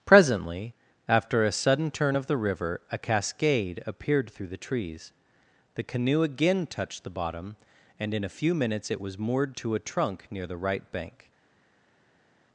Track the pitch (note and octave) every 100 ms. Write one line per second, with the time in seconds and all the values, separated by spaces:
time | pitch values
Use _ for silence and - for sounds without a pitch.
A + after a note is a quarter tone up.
0 | - G3+ D3+ G2+ E2 F2 A2+ - _ _
1 | - A2+ - A#2 G#2+ - C3+ C3+ D#3 -
2 | C#3+ C3+ C3 C#3+ G#2 F2+ E2+ F2 _ A#2
3 | - A2 - - D3+ C3 F#2+ F2 - -
4 | - D3 A2 - F#2 F#2+ - B2+ F2+ D#2+
5 | - _ _ _ _ _ _ - - B2
6 | B2 D3+ D#3+ C3 D#3+ F#3+ D#3+ - F#2+ -
7 | - F#2 E2+ E2 F#2+ A2 _ _ _ _
8 | G#2+ G#2+ G2+ - D#3 E3+ A#2+ G#2+ - G2+
9 | G2 F#2+ A2 B2+ C#3 B2+ A2+ A2 - -
10 | C#3 F#2+ - G2 F2+ F2 F#2+ G2 - F#2
11 | E2+ _ - _ _ _ _ _ _ _
12 | _ _ _ _ _